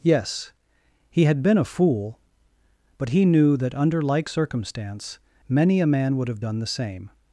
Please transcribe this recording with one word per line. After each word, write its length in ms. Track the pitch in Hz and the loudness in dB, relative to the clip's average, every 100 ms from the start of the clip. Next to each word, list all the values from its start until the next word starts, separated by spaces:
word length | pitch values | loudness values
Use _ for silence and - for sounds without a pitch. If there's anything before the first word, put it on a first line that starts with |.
Yes, 500 | 165 147 101 - - _ _ _ _ _ _ | 2 2 0 -12 -14 _ _ _ _ _ _
he 140 | - | 2
had 180 | 151 147 | 2 2
been 140 | 156 214 | 2 2
a 80 | |
fool, 540 | 135 - 180 113 104 - _ _ _ _ _ _ _ _ | 0 0 0 2 -6 -12 _ _ _ _ _ _ _ _
but 120 | 127 | -2
he 160 | 160 | 2
knew 320 | 185 160 147 139 | 4 6 4 2
that 180 | 127 | -2
under 260 | 135 151 165 | 0 0 0
like 280 | 143 147 156 | 0 -2 -2
circumstance 920 | - 156 123 104 - 101 104 - - _ _ - | -4 -2 -4 -6 -10 -10 -12 -14 -18 _ _ -2
many 320 | 131 170 190 | 2 2 2
a 60 | 165 | 2
man 300 | 139 135 135 | 0 0 -2
would 120 | 123 | -4
have 140 | 107 | -6
done 200 | 110 110 | -6 -6
the 60 | 113 | -6
same. 440 | - 110 92 101 _ _ | -6 -8 -8 -16 _ _